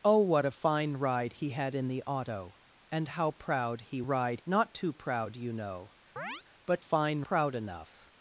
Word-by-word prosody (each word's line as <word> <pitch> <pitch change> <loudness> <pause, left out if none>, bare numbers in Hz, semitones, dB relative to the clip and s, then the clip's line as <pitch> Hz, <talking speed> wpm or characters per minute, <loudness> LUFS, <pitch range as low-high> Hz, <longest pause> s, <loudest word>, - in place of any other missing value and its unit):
Oh, 210 0 +9
what 150 -7 +5
a - - +1
fine 150 -1 +2
ride 125 -3 +1
he 150 -2 -4
had 135 -2 -2
in 130 -1 0
the 130 0 -2
auto, 110 -10 -4 0.3
and 160 0 0
how 155 +2 +1
proud 120 -5 -1
he 125 +3 -6
ride! 125 -2 +1
Not 220 +5 +4
too 175 -5 -2
proud, 115 -6 -3
you 120 -1 -5
know, 100 -5 -7 0.7
but 180 0 +2
fine 150 -2 +2
proud 145 -2 +2
enough. 90 -9 -9
135 Hz, 175 wpm, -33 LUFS, 120-155 Hz, 0.7 s, Oh